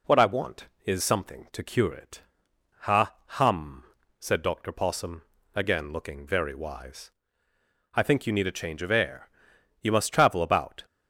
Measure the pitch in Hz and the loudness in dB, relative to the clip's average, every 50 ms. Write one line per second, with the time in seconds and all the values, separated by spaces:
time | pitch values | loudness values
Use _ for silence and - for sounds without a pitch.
0 | _ - 147 131 117 101 98 87 73 64 - - - - _ _ _ - 95 92 | _ 4 6 6 6 6 4 -4 -6 -6 -12 -18 -20 -20 _ _ _ -2 -2 -2
1 | - - 110 101 90 - - - - _ - - - - - 120 110 82 64 - | 0 0 0 0 -2 -8 -16 -18 -18 _ -12 -12 -12 -2 0 0 0 0 -2 -8
2 | - _ - - _ _ _ _ _ _ _ _ _ _ _ _ - - 104 104 | -16 _ -20 -20 _ _ _ _ _ _ _ _ _ _ _ _ -2 2 2 2
3 | 110 - _ _ _ _ - - 135 123 98 82 76 73 69 67 - - _ _ | 2 0 _ _ _ _ 0 2 4 4 4 2 -6 -12 -16 -18 -20 -20 _ _
4 | _ _ _ _ - - 104 85 82 92 82 - - - 87 - 101 90 - - | _ _ _ _ -4 -2 -2 0 0 -4 -4 -4 -8 -12 -6 -2 -2 -2 -2 -4
5 | - 87 85 85 _ _ _ _ _ _ _ 104 98 101 95 80 73 73 76 82 | -8 -10 -10 -14 _ _ _ _ _ _ _ -4 -2 0 -2 -2 -2 -6 -8 -8
6 | _ - 73 69 71 73 98 90 80 71 67 69 78 76 69 - 64 65 - - | _ -8 -12 -12 -6 -2 -2 -2 -2 -2 -6 -8 -8 -10 -10 -12 -14 -16 -16 -18
7 | - - _ _ _ _ _ _ _ _ _ _ _ _ _ _ _ _ - 117 | -20 -20 _ _ _ _ _ _ _ _ _ _ _ _ _ _ _ _ -2 0
8 | 107 - 147 127 - 117 107 101 95 92 - - - 85 78 78 87 87 113 113 | 2 2 2 2 2 0 0 0 0 0 -4 -6 -8 -8 -6 -6 -2 0 2 2
9 | 98 67 65 - - _ _ _ _ _ _ _ _ _ _ _ - 110 107 107 | 2 0 -6 -16 -20 _ _ _ _ _ _ _ _ _ _ _ -2 2 2 2
10 | - - - - 151 117 - 90 82 82 98 85 69 - - - - _ _ _ | 2 2 4 6 6 6 6 2 2 2 2 0 0 -4 -14 -20 -20 _ _ _
11 | _ | _